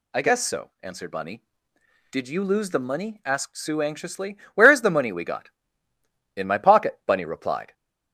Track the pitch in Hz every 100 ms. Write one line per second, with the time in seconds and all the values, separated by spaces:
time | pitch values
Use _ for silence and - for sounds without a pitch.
0 | _ 127 143 247 - 73 - _ 92 90
1 | 87 80 78 110 _ _ _ _ _ _
2 | _ 131 123 170 196 202 202 156 127 147
3 | 214 214 139 139 - - - 156 147 151
4 | 180 - 196 202 - - 240 285 226 156
5 | 123 87 85 62 _ _ _ _ _ _
6 | _ _ _ - 95 104 185 214 196 -
7 | - 95 82 80 95 64 52 _ _ _
8 | _